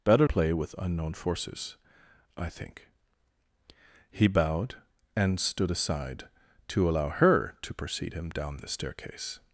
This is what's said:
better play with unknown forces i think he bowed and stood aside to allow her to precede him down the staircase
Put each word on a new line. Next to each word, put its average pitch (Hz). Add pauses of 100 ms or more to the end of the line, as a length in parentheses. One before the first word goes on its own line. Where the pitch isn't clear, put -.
better 131
play 82
with 78
unknown 85
forces - (600)
i 87
think - (1200)
he 110
bowed 87 (380)
and 95
stood -
aside 71 (400)
to 90
allow 78
her 151
to -
precede -
him 82
down 73
the -
staircase - (140)